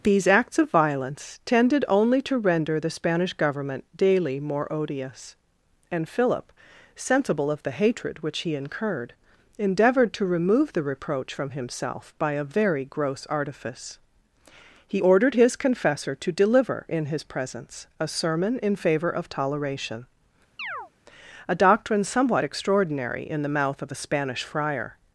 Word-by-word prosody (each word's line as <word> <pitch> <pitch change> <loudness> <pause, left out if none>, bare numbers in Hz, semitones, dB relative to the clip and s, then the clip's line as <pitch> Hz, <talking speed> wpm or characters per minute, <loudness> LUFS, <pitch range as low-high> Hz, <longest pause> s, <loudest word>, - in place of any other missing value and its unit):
These 200 -3 +4
acts 200 - +5
of 320 -2 +3
violence 140 -3 0
tended 250 +4 +4
only 225 +7 +4
to 265 -2 -1
render 165 -6 +1
the 165 +1 -3
Spanish 170 +3 -1
government 140 -4 -3
daily 180 -7 +2
more 145 0 -4
odious; 145 -5 -7 0.6
and 165 -2 -3
Philip, 245 +4 0 0.4
sensible 190 - +1
of 150 -1 -5
the 145 - -4
hatred 210 - -1
which 155 -1 -4
he 165 -4 -3
incurred, 145 - -6 0.5
endeavored 220 +4 +4
to 200 - -2
remove 195 - +2
the 175 - 0
reproach 140 -1 -5
from 140 -1 -6
himself 130 -3 -8
by 155 -2 -1
a 145 0 -3
very 160 -3 0
gross 140 0 -5
artifice: 150 -2 -6 0.9
he 195 -1 -2
ordered 190 +9 +6
his 240 0 +5
confessor 150 - 0
to 185 +7 -4
deliver, 215 +8 +3
in 160 -1 -2
his 150 0 -4
presence, 130 -4 -9
a 160 - -2
sermon 170 - -1
in 205 -3 0
favor 170 -2 +1
of 170 0 -4
toleration; 135 -4 -4 1.4
a 180 - 0
doctrine 205 +3 +5
somewhat 230 - +2
extraordinary 150 - -1
in 155 -2 -4
the 145 - -3
mouth 140 -1 -1
of - - -9
a 135 - -8
Spanish 140 -5 -2
friar. 150 -2 -4
160 Hz, 145 wpm, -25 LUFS, 145-205 Hz, 1.4 s, ordered